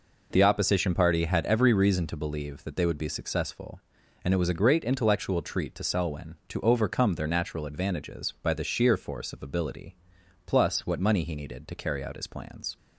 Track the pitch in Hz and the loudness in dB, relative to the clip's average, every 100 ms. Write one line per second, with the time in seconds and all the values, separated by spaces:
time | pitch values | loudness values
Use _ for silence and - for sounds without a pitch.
0 | _ _ _ 92 98 104 98 98 95 87 | _ _ _ 4 6 4 2 2 2 4
1 | 87 85 80 90 - 110 123 101 101 92 | 4 4 2 0 2 4 4 6 4 2
2 | 82 78 76 76 73 71 - 73 87 78 | -2 -4 -4 -4 -6 -8 -8 0 0 0
3 | 76 - - 90 80 - - - _ _ | -4 -6 -4 -4 -4 -8 -14 -14 _ _
4 | _ _ 87 95 87 85 110 160 - 131 | _ _ 2 2 2 4 4 2 0 0
5 | 107 104 - 87 - 95 73 - - 92 | 2 2 0 -2 -2 -4 -4 -6 -4 -2
6 | 87 73 80 80 _ - 113 120 104 - | -2 -4 -10 -14 _ -2 2 2 2 2
7 | 120 82 78 85 85 82 73 76 95 82 | 2 2 0 0 -2 -4 -6 -2 -2 -2
8 | - - 85 - 85 76 73 - 123 98 | -6 -10 -10 -4 -2 -2 -2 2 4 2
9 | - 64 - - 73 85 76 - 50 - | 0 -8 -8 -10 -4 -2 -2 -6 -14 -18
10 | _ _ _ _ - 131 87 - - 82 | _ _ _ _ 0 2 2 0 -4 0
11 | 101 101 78 76 69 64 76 - - 71 | 2 2 0 -4 -6 -10 -10 -6 -4 -4
12 | 65 - - - - - - - _ | -6 -8 -10 -10 -12 -10 -12 -12 _